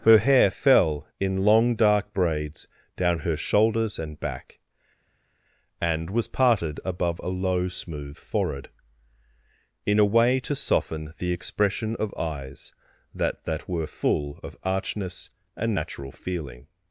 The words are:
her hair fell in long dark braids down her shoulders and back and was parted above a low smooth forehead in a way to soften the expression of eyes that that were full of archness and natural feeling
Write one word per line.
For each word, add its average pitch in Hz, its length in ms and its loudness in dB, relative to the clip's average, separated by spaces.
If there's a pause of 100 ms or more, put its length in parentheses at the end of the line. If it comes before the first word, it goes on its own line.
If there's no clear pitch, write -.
her - 140 8
hair 120 320 4
fell 87 580 2 (120)
in 95 260 0
long 113 300 4
dark 104 380 2
braids 78 540 -2 (300)
down 87 220 0
her 78 180 0
shoulders 110 640 0
and 78 200 -6
back 67 400 -8 (1200)
and 82 300 -2
was 110 160 -2
parted 104 580 0
above 87 380 -2
a 90 60 -4
low 92 400 0
smooth 73 480 -8
forehead 78 520 -4 (1160)
in 104 120 2
a 104 60 6
way 117 360 2
to - 140 -4
soften 78 600 -2
the 90 160 -2
expression 104 640 -2
of 104 220 -4
eyes 71 560 -6 (400)
that 87 320 -4
that 80 240 -4
were 82 180 0
full 73 540 -2
of - 220 -10
archness 95 640 -4 (260)
and 113 200 -2
natural 71 400 -6
feeling 71 560 -8 (220)